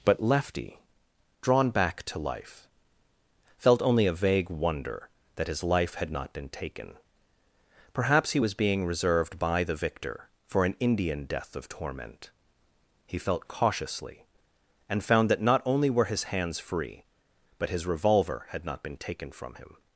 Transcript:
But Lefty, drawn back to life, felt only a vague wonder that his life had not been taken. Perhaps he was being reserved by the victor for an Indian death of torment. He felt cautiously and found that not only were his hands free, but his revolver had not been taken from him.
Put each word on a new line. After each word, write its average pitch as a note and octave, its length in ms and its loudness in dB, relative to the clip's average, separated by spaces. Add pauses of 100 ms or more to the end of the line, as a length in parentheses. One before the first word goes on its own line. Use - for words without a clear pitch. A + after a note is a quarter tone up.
But - 180 6
Lefty, A#2 580 -2 (600)
drawn C3 280 4
back F#2+ 340 0
to - 160 -10
life, - 480 -8 (880)
felt B2 280 4
only A#2 240 4
a F2 60 2
vague F#2+ 360 2
wonder D2 600 -4 (260)
that E2 120 -4
his D#2 160 -6
life F2 320 2
had E2 140 -6
not C#2+ 240 -6
been C#2+ 160 -10
taken. - 440 -12 (1000)
Perhaps C3 380 2
he D3 80 0
was A2+ 160 2
being G2 320 2
reserved E2+ 520 0
by E2+ 280 0
the E2 100 -2
victor - 540 -8 (180)
for - 160 2
an G#2+ 160 0
Indian F2+ 460 0
death - 320 -8
of C2 120 -10
torment. C2 640 -10 (760)
He F#2 100 -6
felt F2+ 300 -2
cautiously - 760 -2 (640)
and G#2 160 -2
found A2 280 4
that G2+ 100 4
not B2 240 4
only C#3 240 2
were A#2 160 4
his G2 200 -4
hands F2 340 -4
free, C#2 460 -6 (520)
but - 140 -2
his F2 160 -4
revolver F2 640 2
had D#2+ 180 -8
not C#2 160 -8
been C#2+ 140 -10
taken - 340 -10
from - 240 -14
him. - 220 -20 (180)